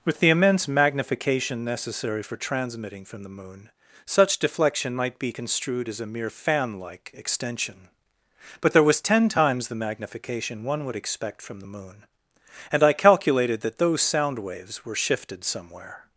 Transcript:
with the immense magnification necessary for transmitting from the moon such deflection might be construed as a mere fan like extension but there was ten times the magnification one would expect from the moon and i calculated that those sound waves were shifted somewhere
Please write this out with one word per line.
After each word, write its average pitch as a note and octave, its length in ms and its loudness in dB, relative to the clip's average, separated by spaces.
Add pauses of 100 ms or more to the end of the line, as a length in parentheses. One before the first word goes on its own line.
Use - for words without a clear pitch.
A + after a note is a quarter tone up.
with - 160 -2
the E3+ 100 6
immense F#3 380 4
magnification C#3 960 0
necessary A#2 600 -6
for - 120 -8
transmitting A2+ 680 -8
from G#2+ 160 -14
the G2 80 -14
moon G2 400 -16 (340)
such - 360 4
deflection D3 560 0
might B2+ 240 -4
be B2 120 -4
construed B2 600 -4
as G#2+ 100 -10
a A2+ 60 -6
mere A2+ 240 -6
fan B2+ 500 -2
like F2+ 340 -14
extension A2 760 -8 (720)
but E3 100 4
there D#3+ 120 8
was D3+ 180 4
ten A3+ 260 4
times B2+ 400 2
the A#2 80 -8
magnification A2 880 -6
one D3 220 -4
would B2 100 -6
expect - 460 -8
from G2+ 180 -14
the G2 80 -16
moon G2 400 -16 (640)
and D3+ 140 4
i D3+ 80 8
calculated C3 680 4
that A2+ 160 -4
those E3+ 220 2
sound D3 380 0
waves F#2 460 -10
were A2+ 100 -8
shifted - 480 -4
somewhere F2 600 -10 (120)